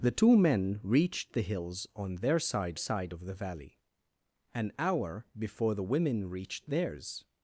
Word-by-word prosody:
The 125 - +4
two 230 - +8
men 105 - +4
reached 140 - +2
the 115 - +1
hills 90 -2 -4
on 100 -3 -5
their 135 - +2
side 100 - -1
side 90 -5 -2
of 85 - -11
the 95 +1 -8
valley 90 -8 -9 0.7
an 110 -4 -3
hour 155 - -1
before 110 0 -1
the 95 -2 -4
women 130 - +1
reached 95 +1 -8
theirs. - - -3
105 Hz, 160 wpm, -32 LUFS, 95-130 Hz, 0.7 s, two